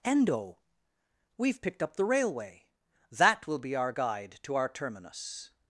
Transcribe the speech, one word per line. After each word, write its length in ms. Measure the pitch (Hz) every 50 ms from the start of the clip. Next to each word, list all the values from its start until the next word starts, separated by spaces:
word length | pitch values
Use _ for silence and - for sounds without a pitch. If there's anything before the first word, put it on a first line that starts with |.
| -
Endo 540 | 247 277 294 262 185 139 110 101 92 - _ _ _ _ _ _ _ _ _ _ _ _ _ _ _ _
we've 240 | - 240 269 240 -
picked 220 | - 190 - - 160
up 120 | 151 -
the 100 | - 190
railway. 680 | 214 254 277 262 214 147 120 104 95 90 - _ _ _ _ _ _ _ _ _ _
That 380 | 120 110 170 208 220 - -
will 120 | - 156 139
be 160 | 123 131 135
our 160 | 131 127 127
guide 520 | 117 139 131 117 107 104 101 98 - -
to 120 | - - 139
our 140 | 135 131 127
terminus." 840 | - - 147 131 107 98 90 85 - - - - - - - - _ _ _